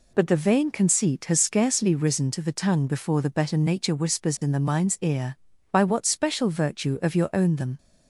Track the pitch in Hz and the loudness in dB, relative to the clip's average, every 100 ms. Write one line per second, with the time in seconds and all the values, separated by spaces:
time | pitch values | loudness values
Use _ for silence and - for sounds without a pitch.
0 | _ - 170 170 175 247 302 - 190 - | _ 0 2 0 2 2 0 0 2 2
1 | 190 131 - 165 - 208 247 - 202 151 | 0 -2 -2 0 2 2 0 2 0 2
2 | 151 147 135 127 160 - 196 165 135 143 | 0 0 -2 -2 -6 -2 0 0 0 -2
3 | - 151 143 156 151 156 156 185 - 147 | -2 0 0 -2 0 0 0 0 -2 -2
4 | 160 - 165 147 143 139 143 151 190 - | -2 -2 -2 -2 -2 0 0 0 0 0
5 | 170 135 127 135 - _ _ 190 196 233 | -2 -2 -4 -10 -20 _ _ 2 2 0
6 | - - 302 - 226 165 147 - 143 135 | -2 -2 -2 0 -2 0 -2 -2 -4 -2
7 | 170 170 165 - 180 151 127 135 _ _ | 0 0 0 2 2 0 -4 -8 _ _